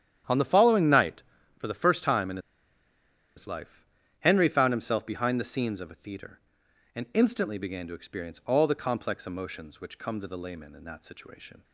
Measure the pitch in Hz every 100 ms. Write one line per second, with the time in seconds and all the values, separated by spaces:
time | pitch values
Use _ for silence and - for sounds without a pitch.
0 | _ _ - 127 139 185 233 220 156 139
1 | 87 - _ _ _ _ 107 - 175 160
2 | - 117 95 92 - _ _ _ _ _
3 | _ _ _ - - 85 73 _ _ _
4 | _ _ 151 196 165 - 127 117 - 110
5 | 107 110 120 123 113 135 117 98 85 -
6 | 104 98 - - _ _ _ _ _ -
7 | 120 208 233 - 139 104 92 92 85 85
8 | - 98 85 82 - 135 151 143 - 117
9 | - 101 - 92 92 - 78 - 92 -
10 | - 110 98 92 90 85 73 73 80 80
11 | - - - - - - _